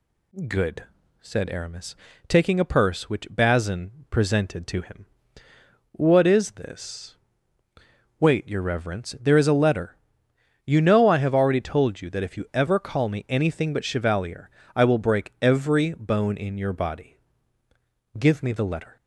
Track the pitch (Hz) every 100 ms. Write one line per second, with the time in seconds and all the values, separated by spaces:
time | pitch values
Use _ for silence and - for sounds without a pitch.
0 | _ _ _ 190 139 98 85 76 - _
1 | _ _ - 110 90 87 85 85 - -
2 | - _ _ 170 170 180 180 139 98 90
3 | - 104 - - 117 123 107 90 92 131
4 | - 117 98 107 95 90 90 92 - -
5 | 104 _ _ - _ _ _ _ _ -
6 | 156 180 175 208 202 - - - - -
7 | - _ _ _ _ _ _ _ _ _
8 | _ _ 156 127 - 101 90 87 82 95
9 | 120 - 123 147 147 143 156 107 87 _
10 | _ _ _ _ _ _ - 151 160 220
11 | 226 160 139 135 135 131 - 147 131 98
12 | 87 98 95 - - - 143 196 - 143
13 | 117 101 - 131 160 - 160 139 - 123
14 | 113 104 87 90 - _ _ 123 123 120
15 | 110 107 - _ 123 135 143 151 160 -
16 | 107 104 104 101 101 98 98 90 85 78
17 | - _ _ _ _ _ _ _ _ _
18 | _ 107 143 147 127 113 98 82 - _